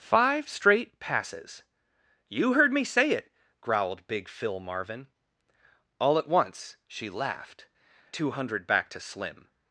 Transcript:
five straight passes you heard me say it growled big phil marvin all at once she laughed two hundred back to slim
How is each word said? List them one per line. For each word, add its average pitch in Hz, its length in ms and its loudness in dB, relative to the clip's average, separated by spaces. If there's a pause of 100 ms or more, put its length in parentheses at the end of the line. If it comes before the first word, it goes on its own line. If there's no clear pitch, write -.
five 269 480 2
straight - 500 2
passes - 640 -6 (640)
you 226 260 0
heard 285 200 4
me 277 100 0
say 269 280 2
it - 200 -4 (300)
growled 98 460 0
big 104 200 -4
phil 101 320 -6
marvin 92 480 -8 (920)
all 143 180 4
at 156 100 0
once 147 480 0 (120)
she - 220 -10
laughed 107 580 -8 (460)
two 147 180 -2
hundred 110 360 -6
back 98 240 2
to 90 100 -12
slim 78 480 -10 (220)